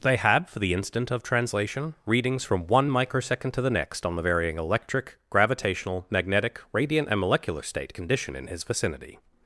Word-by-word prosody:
They 130 -2 +5
had, 175 +8 +4
for - - -13
the 95 -4 +1
instant 115 +6 -3
of 125 -2 -1
Translation, 120 +5 -1
readings 125 +3 +2
from 90 -8 -1
one 135 +10 +5
microsecond 130 0 0
to 125 - -1
the 135 +1 +1
next 115 - -1
on 85 - -3
the 85 - -4
varying 85 -2 +1
electric, 80 -1 -2
gravitational, 90 -1 +1
magnetic, 100 +5 +1
radiant 150 0 +1
and 105 - +3
molecular 90 - 0
state - - -7
condition 70 - -2
in 65 0 -10
his - - -7
vicinity. - - -4
115 Hz, 180 wpm, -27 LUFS, 90-130 Hz, -, They